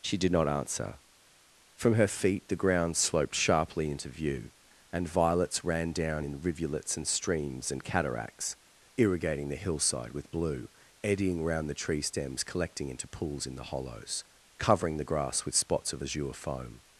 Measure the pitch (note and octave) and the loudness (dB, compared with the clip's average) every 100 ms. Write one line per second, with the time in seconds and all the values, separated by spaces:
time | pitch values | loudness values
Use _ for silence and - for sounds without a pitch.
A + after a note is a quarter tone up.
0 | - G2 F2+ E2+ D2 D2 - - G1+ - | -2 2 4 6 4 2 -2 -4 -6 -8
1 | - _ - _ _ _ _ - A#2+ A2+ | -20 _ -20 _ _ _ _ 0 4 6
2 | G2+ - G2+ G2 - F2+ F#2+ F2+ E2+ D#2+ | 4 4 2 2 -2 2 4 4 4 2
3 | - E2 C#2 - - E2 D#2+ - D#2 C#2+ | 2 2 0 0 4 4 4 0 -2 -2
4 | C#2+ C2 D2+ C2+ A1 - - - - E2+ | -8 -4 -2 -2 -8 -18 -20 -20 -8 -4
5 | F2 F2+ E2 F2 E2+ - F2 E2 E2 E2 | 0 4 4 4 2 0 0 0 0 0
6 | D#2+ D2+ C#2+ C#2+ F2 D#2 D#2+ D2 - - | 0 -2 -4 -4 -4 -2 -2 -2 -4 -6
7 | D2 - - E2 C#2+ B1+ - C2 - F2+ | -4 -2 0 0 -2 -6 -6 -6 0 0
8 | D2 A#1 A1+ - - - - _ _ - | 0 -4 -8 -8 -8 -8 -18 _ _ 4
9 | G#2+ F2 E2 C#2+ C#2+ C#2+ G2 D2+ - B1 | 4 4 0 -2 -4 -4 -2 0 0 0
10 | A#1 C#2 - E2 E2 C2+ G#1+ - - _ | -6 -8 -6 -2 -2 -2 -8 -18 -20 _
11 | G#2 G2+ F#2+ E2+ D#2+ D#2+ D2+ C#2+ - D#2 | 0 2 2 0 0 0 -2 -4 -2 -2
12 | - - C#2 C2 - F2+ E2 - C#2+ B1+ | -2 -4 -4 -6 -4 -2 -4 -4 -8 -6
13 | - - D#2+ C#2+ C2 C2 B1+ C#2 C2 A1+ | -12 -6 -6 -4 -8 -10 -6 -6 -6 -10
14 | - - - - _ - - G2+ E2+ D#2 | -8 -10 -10 -20 _ 0 6 6 4 -2
15 | D2 D#2 C2+ - - - - C#2+ - C2+ | 0 0 0 -2 0 0 2 0 0 -6
16 | C#2+ D#2 C#2 - - C2 B1 G#1+ - | -6 -4 -4 -6 -6 -6 -8 -14 -20